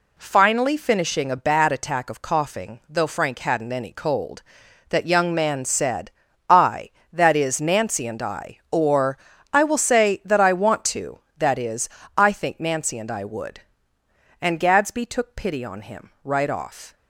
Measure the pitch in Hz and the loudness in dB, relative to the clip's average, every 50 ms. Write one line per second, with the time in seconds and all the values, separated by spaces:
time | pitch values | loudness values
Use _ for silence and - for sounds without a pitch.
0 | _ _ _ _ - - - 202 190 214 220 240 254 277 302 294 - - 220 190 | _ _ _ _ -16 2 4 6 6 6 4 2 0 0 -2 -2 0 0 0 2
1 | 165 - - 165 139 135 131 127 _ 151 151 160 156 156 143 - - - 143 127 | 0 -2 -2 -2 -2 -2 -4 -2 _ 2 4 4 4 2 2 -2 -4 -6 -6 -6
2 | 127 - 113 - - - 170 156 151 135 - 107 90 104 113 123 _ _ 151 170 | -6 -8 -14 -14 -6 -2 0 0 0 -2 -8 -12 -12 -12 -16 -20 _ _ -2 -2
3 | 160 147 - - 160 139 123 - - 151 127 117 110 120 123 127 117 87 - - | -2 -2 0 -2 -2 -2 -2 -4 -2 -2 -2 -2 -2 -6 -6 -6 -6 -8 -12 -6
4 | - 160 139 110 87 - - - _ _ - - - _ _ _ _ _ - 165 | -2 -2 -2 -2 -4 -6 -12 -18 _ _ -20 -20 -20 _ _ _ _ _ -4 -4
5 | - 160 175 175 175 175 170 165 156 151 143 135 131 - - - 151 131 110 90 | 0 2 2 2 2 2 0 0 0 0 -2 -4 -4 -4 -2 -2 -2 -2 -2 -4
6 | - - _ _ _ _ _ _ _ - 175 180 160 120 110 - - - _ _ | -8 -12 _ _ _ _ _ _ _ 6 6 8 8 4 0 -4 -14 -16 _ _
7 | _ _ - 160 175 160 151 151 143 131 131 - 151 160 180 208 226 220 - - | _ _ 0 4 4 6 6 4 2 0 -2 -2 -2 0 0 0 0 0 -4 -6
8 | 127 117 113 113 127 104 101 - - - - _ _ _ - 165 160 147 143 139 | -6 -6 -6 -6 -6 -6 -6 -8 -12 -14 -18 _ _ _ 0 0 2 4 2 2
9 | 131 135 135 _ _ - - _ _ _ - 285 311 302 311 277 - - 254 226 | 2 0 -2 _ _ -20 -20 _ _ _ 2 2 2 4 2 0 2 2 4 4
10 | 214 208 196 - _ 185 208 202 196 185 185 180 202 220 220 - _ - - 107 | 4 4 0 -4 _ 0 2 4 4 4 4 2 2 0 0 0 _ -6 -6 -6
11 | 90 67 60 _ _ _ _ _ 160 143 131 127 123 113 110 123 - - - - | -10 -10 -14 _ _ _ _ _ 0 0 0 0 -4 -6 -6 -6 -8 -8 -10 -20
12 | - - _ - 202 208 202 - - 139 - - 160 165 165 160 151 - - 113 | -20 -6 _ 4 4 4 2 0 -6 -8 -6 -4 -4 -4 -4 -4 -4 -6 -8 -8
13 | 110 113 117 101 101 101 104 95 78 50 - - _ _ _ _ _ _ _ _ | -8 -8 -6 -6 -6 -8 -8 -8 -10 -10 -12 -16 _ _ _ _ _ _ _ _
14 | _ _ _ _ _ _ _ _ - 180 170 160 180 175 185 202 208 - _ 240 | _ _ _ _ _ _ _ _ -4 -4 -2 0 2 4 4 4 4 2 _ -8
15 | 240 _ - - 240 _ _ - - 196 156 131 123 113 95 104 107 - 113 - | -8 _ -6 -6 -6 _ _ -8 -6 -6 -6 -6 -8 -10 -12 -14 -14 -16 -18 -18
16 | - - _ _ _ 135 139 139 143 143 127 87 69 - - - - - _ _ | -18 -20 _ _ _ -2 0 0 0 0 -2 -6 -8 -10 -14 -20 -20 -20 _ _
17 | _ | _